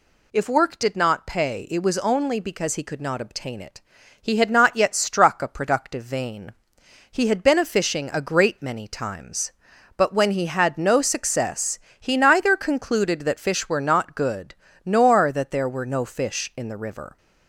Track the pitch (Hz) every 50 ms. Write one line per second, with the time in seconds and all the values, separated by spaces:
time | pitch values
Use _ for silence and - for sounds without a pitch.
0 | _ _ _ _ _ _ - 220 208 - 247 294 339 330 - _ 240 214 - 185
1 | 175 165 160 - _ - - 185 156 135 117 98 - - 160 175 180 190 175 180
2 | - 214 254 277 285 277 247 220 180 196 - - 170 151 - - 147 - 156 139
3 | 143 139 131 120 120 104 _ - - 135 120 107 87 - _ - _ _ _ _
4 | _ _ _ _ _ - 226 214 226 208 226 233 240 240 - 226 214 - - -
5 | - - - 208 185 151 - - 139 - _ - 139 131 139 127 _ - - 127
6 | 117 120 135 131 127 120 107 104 95 85 - _ _ _ _ _ _ _ - -
7 | _ _ - - 247 220 214 185 - 269 302 330 339 - - 202 165 - - 160
8 | 139 135 - 156 139 - 160 170 190 220 - _ 143 131 117 113 107 101 - -
9 | 120 104 98 82 65 62 - - - - _ _ _ _ _ - _ _ _ -
10 | 185 - 190 208 208 202 196 185 175 160 151 190 180 165 147 160 165 190 226 277
11 | 277 - - - - - - 151 120 95 - - - - - - _ _ _ _
12 | - - 262 262 269 277 311 370 370 392 392 381 - - 285 262 - - 240 220
13 | 202 175 175 151 147 151 - - - 196 185 - - - 160 147 139 147 156 175
14 | - - - - 143 131 107 95 90 - - _ _ _ _ _ _ 185 202 226
15 | 247 254 233 208 170 143 139 143 135 _ - 139 135 127 127 131 127 127 139 135
16 | 120 - - - 135 110 - - - - _ - 120 110 110 101 113 107 - -
17 | 71 - - _ _ _ _ _ _